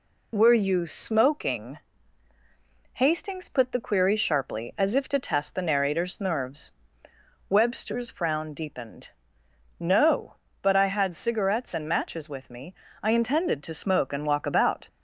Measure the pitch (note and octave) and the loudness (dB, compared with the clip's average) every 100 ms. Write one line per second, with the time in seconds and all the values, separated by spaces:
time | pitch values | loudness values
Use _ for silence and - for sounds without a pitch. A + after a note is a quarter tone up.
0 | _ _ _ G#3 A3+ A#3 F#3+ F#3 E3+ - | _ _ _ 4 6 6 4 0 0 -2
1 | - G#3+ C4 D4 C#3+ A#2 A2+ D3 _ _ | 2 4 4 2 -4 -6 -8 -14 _ _
2 | - _ _ _ _ _ _ _ _ - | -20 _ _ _ _ _ _ _ _ 0
3 | C#4 E4 - F#4 - - B3+ B3+ - G3 | 2 2 -2 -6 -2 0 0 -2 0 2
4 | F#3 G#3+ - C#3 - A2 A#2 - G3 B3 | 2 2 2 0 0 -6 -6 -2 0 0
5 | C4 C#4 - D3 - - F3 C#3+ C#3+ D3+ | 0 -4 0 -2 -2 -4 -2 0 0 0
6 | F3+ - G3 D#3 C3 C#3+ - _ _ _ | -2 -2 -2 -2 -4 -4 -6 _ _ _
7 | - _ _ _ _ G3+ A#3+ A#3+ - B3 | -20 _ _ _ _ 2 2 -2 -6 -4
8 | A#3+ - E3 D#3 D#3 D3 D3+ - A2+ A#2 | -6 -4 -2 -2 -4 -6 -8 -8 -12 -12
9 | - _ _ _ _ _ _ _ E3+ G3 | -16 _ _ _ _ _ _ _ 0 4
10 | D#4 - - - _ _ G3 F#3+ G3 G3+ | 4 2 -4 -20 _ _ 2 2 2 0
11 | F#3+ E3+ A#3 A3 F#3+ A3 - E3+ D#3 F3+ | -2 0 -2 0 0 0 -2 -6 -2 -2
12 | - E3 D3 C#3 - A#2+ D3+ - - - | -2 -8 -8 -10 -10 -12 -12 -16 -20 -6
13 | G#3+ A#3 A#3 D4 F4+ D3 - D#3 - F#3 | 0 2 2 0 0 -2 -2 -4 2 0
14 | C3+ C#3+ D3+ D3 C#3+ E3+ A#3+ - - _ | 0 -2 0 0 0 2 0 -2 -12 _